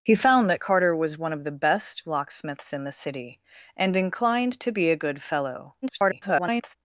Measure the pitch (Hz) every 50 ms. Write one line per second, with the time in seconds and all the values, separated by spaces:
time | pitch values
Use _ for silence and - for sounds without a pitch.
0 | _ - 220 202 - 262 262 254 226 185 175 - - - 196 185 180 175 165 160
1 | 160 156 151 156 165 160 156 147 143 147 147 143 156 151 170 208 - - - -
2 | - 165 156 143 143 - - - - 151 143 - - - 151 139 139 143 143 -
3 | - 151 135 135 120 120 127 _ _ _ - - - - _ - 185 190 185 185
4 | 190 185 - - 240 233 233 247 247 247 240 _ - 247 214 208 170 165 165 156
5 | - 147 139 147 - - 160 147 139 131 123 - - 139 _ _ 262 262 - -
6 | 196 190 185 - - 196 175 143 180 175 233 233 - - - _